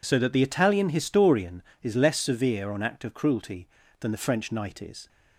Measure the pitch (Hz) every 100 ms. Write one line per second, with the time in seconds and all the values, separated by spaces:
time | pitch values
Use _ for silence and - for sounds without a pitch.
0 | - 131 123 131 135 - 190 202 196 156
1 | - 202 190 123 87 87 - _ 120 113
2 | 147 - - 120 131 107 101 101 107 -
3 | 117 - 151 117 - 92 87 _ _ _
4 | - - - 117 - 113 101 - 98 -
5 | - _ _